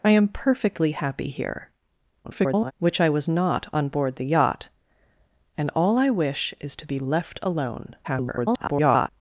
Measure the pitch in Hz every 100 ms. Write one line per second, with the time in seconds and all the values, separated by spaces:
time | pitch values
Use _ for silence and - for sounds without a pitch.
0 | 214 214 208 - 269 254 208 - 160 151
1 | 143 - 143 - - - - _ _ _
2 | _ _ - - 147 196 226 - 175 -
3 | 165 147 147 165 180 - - 151 143 147
4 | 135 131 135 160 127 - - _ _ _
5 | _ _ _ _ _ - 147 - 180 233
6 | 277 208 147 135 - - 143 - 151 139
7 | 131 156 - - 190 165 127 - - -
8 | - 131 123 - 120 240 - 143 147 123
9 | - _